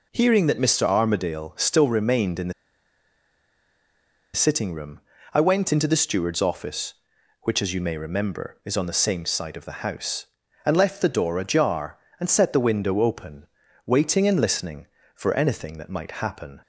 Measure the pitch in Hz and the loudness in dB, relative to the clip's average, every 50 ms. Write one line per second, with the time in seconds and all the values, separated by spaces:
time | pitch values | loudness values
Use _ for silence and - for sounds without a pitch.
0 | _ _ _ - 240 247 233 208 175 147 127 110 131 120 - - 120 87 95 104 | _ _ _ 2 4 6 6 6 4 4 2 2 2 0 2 2 2 2 4 4
1 | 113 110 107 90 90 85 80 78 78 80 - - - - - 160 147 127 117 110 | 4 2 2 0 0 -4 -4 -4 -8 -10 -6 -4 -4 2 4 4 4 4 4 0
2 | 107 117 127 123 107 92 87 90 90 90 90 _ _ _ _ _ _ _ _ _ | 2 2 2 2 2 0 -2 -2 -4 -6 -6 _ _ _ _ _ _ _ _ _
3 | _ _ _ _ _ _ _ _ _ _ _ _ _ _ _ _ _ _ _ _ | _ _ _ _ _ _ _ _ _ _ _ _ _ _ _ _ _ _ _ _
4 | _ _ _ _ _ _ - - - 156 147 - 113 92 82 78 73 76 73 71 | _ _ _ _ _ _ -4 0 2 2 2 0 -4 -4 -4 -8 -8 -10 -14 -18
5 | _ _ _ _ - - - 147 156 180 190 202 190 - 156 151 151 143 156 147 | _ _ _ _ -20 -2 0 2 2 4 2 2 0 0 2 0 2 2 0 0
6 | - - - 95 85 87 85 - 98 90 - - - 80 - - - - - _ | 0 0 0 0 0 0 0 0 0 0 -2 -4 -10 -10 -8 -8 -10 -10 -12 _
7 | _ _ _ _ _ _ _ _ _ - 110 - 107 90 90 92 90 85 82 78 | _ _ _ _ _ _ _ _ _ -2 -2 -2 -2 -2 -2 -2 -4 -4 -4 -4
8 | 78 78 87 101 104 101 90 - 50 - - _ _ 101 101 101 90 87 85 - | -6 -4 -2 -2 -2 -2 -4 -6 -10 -10 -12 _ _ -6 -4 -4 -4 -2 -2 -2
9 | - 110 95 85 82 - - - 85 80 73 80 - - - - - 107 82 - | 0 0 -2 -4 -4 -6 -6 -4 -6 -8 -10 -12 -12 -12 -12 -6 -6 -6 -6 -6
10 | - - - - - _ _ _ _ _ _ _ _ 170 160 175 196 185 - - | -8 -8 -8 -10 -12 _ _ _ _ _ _ _ _ 2 4 4 2 2 2 0
11 | - 165 - 110 90 85 85 92 95 - - 160 147 110 87 78 73 76 - _ | -2 0 2 2 0 0 0 -4 -2 0 2 2 2 2 0 -2 -4 -8 -10 _
12 | _ _ _ _ 175 175 - - 190 - - 139 120 117 110 104 95 98 95 101 | _ _ _ _ -4 0 4 2 2 4 4 2 4 4 2 2 0 0 2 2
13 | 113 117 110 - - 80 73 71 78 _ _ _ _ _ _ _ _ - 120 139 | 2 2 0 -4 -12 -14 -16 -16 -20 _ _ _ _ _ _ _ _ 2 2 2
14 | 151 151 - 190 196 208 196 165 113 98 - - - 85 78 71 - _ _ _ | 4 2 2 2 2 4 4 2 2 0 0 -4 -6 -8 -10 -12 -16 _ _ _
15 | _ _ _ - - 98 - - 151 156 - - - 78 80 78 78 - 95 85 | _ _ _ -2 -2 0 2 2 2 0 0 -2 -8 -12 -10 -12 -10 -6 -6 -6
16 | 80 - - - 110 107 92 - 82 69 69 - _ | -6 -8 -8 -6 -6 -6 -6 -8 -14 -14 -14 -18 _